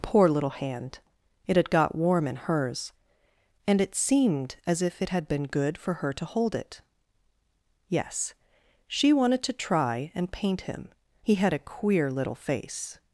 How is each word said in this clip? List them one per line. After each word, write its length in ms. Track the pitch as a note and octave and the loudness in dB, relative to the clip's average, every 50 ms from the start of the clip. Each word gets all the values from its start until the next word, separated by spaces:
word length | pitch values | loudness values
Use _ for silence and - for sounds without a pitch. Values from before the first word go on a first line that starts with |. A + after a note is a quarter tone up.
Poor 280 | - - - G#3+ F#3+ E3+ | -6 2 6 6 6 6
little 200 | D3 D3 C#3+ C3+ | 6 2 0 -2
hand; 500 | - - C#3+ C3+ B2+ A#2+ A2+ C3 - - _ _ _ _ _ _ _ _ _ | -4 -4 -6 -6 -6 -8 -10 -12 -14 -16 _ _ _ _ _ _ _ _ _
it 80 | - F#3 | 2 2
had 120 | F3+ D#3+ - | 2 4 4
got 260 | - E3 D3+ - - | 4 2 2 2 0
warm 320 | D#3+ E3 F3 F3+ F3 D#3 | 0 2 2 2 2 0
in 80 | C3 B2+ | -2 -4
hers, 580 | B2+ - - E3 D3+ C3+ B2 A#2+ - - - _ _ _ _ _ _ _ _ _ _ _ _ _ _ _ | -6 -2 -2 0 0 0 -2 -4 -8 -12 -12 _ _ _ _ _ _ _ _ _ _ _ _ _ _ _
and 140 | - G3+ G3 | 2 2 2
it 120 | G3 - - | 2 0 -2
seemed 600 | - - - C4+ C#4 C4+ A3 D#3 C#3 C3 C3 - - _ | -4 0 2 2 4 4 4 2 0 -2 -6 -10 -8 _
as 160 | F3 F3 E3 | -2 0 0
if 200 | F3+ F3 - - | 0 -4 -2 -4
it 80 | G3 - | -4 -2
had 180 | F#3 F3+ D3+ | -2 -4 -2
been 180 | - D3+ C#3+ C#3+ | -2 -2 -2 -2
good 300 | C3 - D3 C#3 C#3+ E3 | -2 -2 0 0 0 -4
for 180 | - - F#3+ F3 | -4 -6 -6 -4
her 180 | - - C#3+ C#3 | -2 -4 -6 -4
to 120 | - E3 | -6 -8
hold 300 | - - A3+ A#3 A3 - | -4 -2 -2 0 0 -2
it. 260 | - - _ - - _ _ _ _ _ _ _ _ _ _ _ _ _ _ _ _ _ _ _ _ _ _ | -4 -8 _ -18 -20 _ _ _ _ _ _ _ _ _ _ _ _ _ _ _ _ _ _ _ _ _ _
Yes, 460 | F3 D3+ - - - - - - - _ _ _ _ _ _ _ _ _ _ _ | -2 -2 -2 -4 -6 -8 -8 -8 -10 _ _ _ _ _ _ _ _ _ _ _
she 240 | - - - C#4+ | -2 2 4 4
wanted 300 | D4+ C#4 B3+ B3 B3+ B3+ - | 6 6 4 2 2 2 0
to 80 | - | -6
try 600 | B3 - - - F#3+ D#3+ C#3 A#2+ A#2 A#2+ C#3+ E3 _ | -6 -6 -2 0 2 2 2 0 -2 -4 -6 -6 _
and 180 | F3+ F3+ F3+ | -4 -4 -4
paint 300 | - - - G3 F#3+ F#3 | -4 -4 -2 -2 -2 -2
him; 280 | - - - - F#3 - _ _ _ _ _ _ | -4 -8 -10 -10 -12 -16 _ _ _ _ _ _
he 120 | - - G#3+ | 2 2 2
had 180 | F#3 G3+ F#3+ | 4 4 2
a 60 | D#3+ C#3+ | 0 -2
queer 520 | _ - - - - G#3 G3+ F3 D3 C3+ | _ -10 -10 -4 0 2 2 2 2 0
little 260 | C3 C3+ C3 - - | 0 -2 -2 -4 -4
face. 640 | - - - C#3+ A2 - - - - - - - - _ _ | -6 -4 -2 -2 -2 -4 -8 -12 -10 -12 -12 -14 -20 _ _